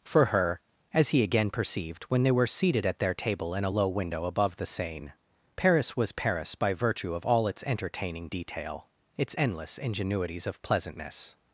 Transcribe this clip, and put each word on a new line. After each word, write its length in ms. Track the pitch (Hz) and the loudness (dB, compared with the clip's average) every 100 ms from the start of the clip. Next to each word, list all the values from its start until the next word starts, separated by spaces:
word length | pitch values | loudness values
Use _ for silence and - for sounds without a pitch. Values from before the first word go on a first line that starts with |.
For 220 | - 160 | 4 4
her, 340 | 131 101 87 87 _ _ _ | 6 4 2 -2 _ _ _
as 160 | 160 151 | 2 4
he 140 | 147 | 4
again 260 | 101 110 104 | 4 2 2
perceived 540 | 120 101 - 80 82 | 0 -2 -2 -4 -10
when 180 | - 127 | 0 2
they 80 | 131 | 4
were 160 | 123 120 | 4 2
seated 380 | - 185 123 | 2 2 2
at 140 | 95 - | 0 0
their 140 | 95 | -2
table 420 | 87 113 95 85 | 0 -2 -2 -2
in 80 | 95 | -2
a 60 | 98 | 0
low 220 | 104 98 | 2 2
window 360 | 95 87 82 | 2 -2 -2
above 320 | 87 87 101 - | -2 2 0 0
the 100 | 90 | -4
Seine, 460 | - 85 78 71 - _ _ _ - | -2 -4 -6 -12 -16 _ _ _ 0
Paris 400 | 185 165 - - | 4 4 2 -2
was 160 | 110 | -2
"Paris" 420 | - 113 87 78 | 0 -2 -2 -4
by 180 | - 104 | -2 -2
virtue 420 | 90 120 - 92 | 0 0 0 -4
of 100 | 85 | -4
all 220 | 113 117 110 | 0 2 2
its 160 | - | -4
entertaining 640 | - 117 92 - 92 82 82 | -4 -4 -4 -6 -6 -6 -6
detail, 600 | 92 85 - 78 73 _ _ _ - | -6 -6 -8 -8 -10 _ _ _ -6
its 180 | 139 - | -4 -2
endless 420 | 139 82 76 - | -2 -2 -8 -6
ingenuities 680 | 127 98 95 101 87 87 95 | -4 -2 0 0 -2 -4 -6
of 140 | - | -8
pleasantness. 720 | - 98 - - - - - - _ | -2 -2 -2 -10 -8 -8 -8 -14 _